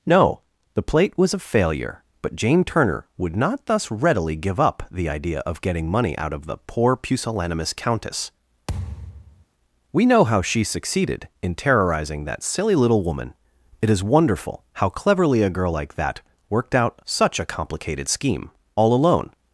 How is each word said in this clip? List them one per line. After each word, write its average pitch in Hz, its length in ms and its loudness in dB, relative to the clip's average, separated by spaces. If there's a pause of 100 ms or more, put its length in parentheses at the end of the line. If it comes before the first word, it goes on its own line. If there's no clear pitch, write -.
"No; 151 360 4 (320)
the 107 80 -2
plate 160 340 2
was 185 200 2
a 190 40 -8
failure, 80 640 -2 (200)
but - 120 -6
Jane 151 280 2
Turner 104 420 0 (120)
would 85 180 -4
not 165 320 -2
thus 214 240 -2
readily 107 440 0
give 90 240 -4
up - 300 0
the 90 180 -4
idea 76 360 -4
of - 180 -6
getting 82 280 -2
money 98 280 -2
out 78 160 -6
of 76 140 -10
the - 200 -10
poor, 123 280 0
pusillanimous 87 760 -4
Countess. - 580 -6 (1600)
We 190 140 2
know 247 180 6
how 110 180 4
she 110 220 0
succeeded - 640 -4 (140)
in 87 140 -2
terrorizing 80 680 2
that 73 200 -8
silly 208 320 0
little 117 280 4
woman. 67 300 -4 (480)
It 107 80 2
is 98 140 2
wonderful 139 600 2 (100)
how 98 160 0
cleverly 165 540 2
a 98 60 2
girl 90 240 -2
like 76 240 -6
that 71 260 -4 (280)
worked 113 260 -2
out 120 300 0
such - 340 0
a 85 80 -4
complicated 78 600 -6
scheme, - 440 -4 (240)
all 110 180 4
alone." 135 380 2 (240)